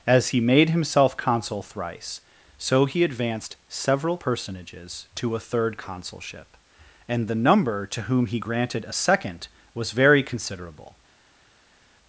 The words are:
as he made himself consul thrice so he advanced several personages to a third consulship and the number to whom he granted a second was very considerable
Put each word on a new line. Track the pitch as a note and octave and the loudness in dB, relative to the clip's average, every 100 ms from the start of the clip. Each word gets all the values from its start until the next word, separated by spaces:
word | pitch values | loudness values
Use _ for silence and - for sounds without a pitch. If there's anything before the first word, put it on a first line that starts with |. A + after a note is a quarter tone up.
| - | 6
as | B2+ - | 4 4
he | B2+ | 0
made | A#2 C3+ D#3+ | 4 6 6
himself | E3 D3+ C#3+ C3 | 2 2 4 4
consul | - - A#2 - G#2 | 2 0 0 -2 -8
thrice | - G#2 F2 F2 - - _ _ _ _ | -8 -8 -8 -10 -14 -14 _ _ _ _
so | - C3 | 0 2
he | C#3 F3 | 2 2
advanced | E3+ A#2+ A#2+ A2+ - - _ | 0 0 -4 -4 -10 -18 _
several | - - C#3 E3 | -6 0 0 0
personages | F3 - A#2+ - F#2 E2+ E2+ F2 - - | -2 -2 -4 -4 -12 -14 -16 -16 -16 -14
to | - A#2+ | -6 -4
a | A2 | -4
third | - A#2 A2+ G#2+ | -2 -2 0 -4
consulship | - F2+ - - - - - _ _ _ - _ - | -10 -10 -10 -14 -14 -16 -20 _ _ _ -20 _ -4
and | A#2+ A2 | -2 0
the | |
number | A2+ B2+ G#3 C3+ G2+ G2 | 2 4 4 4 -4 -6
to | - | -8
whom | G2+ B2+ | 0 0
he | A2+ A2+ | 2 -2
granted | G2+ A#2 B2 A#2 | -4 -2 -2 -4
a | - | -6
second | - - F#3+ G#2 E2+ - _ _ | -4 0 0 0 -12 -16 _ _
was | A#2 A2+ | -8 -4
very | A2+ C3+ D3 | 4 6 6
considerable | C3+ A#2+ - F#2 F2 D2 - _ _ _ _ _ _ _ _ _ _ _ | 2 -8 -8 -10 -12 -16 -20 _ _ _ _ _ _ _ _ _ _ _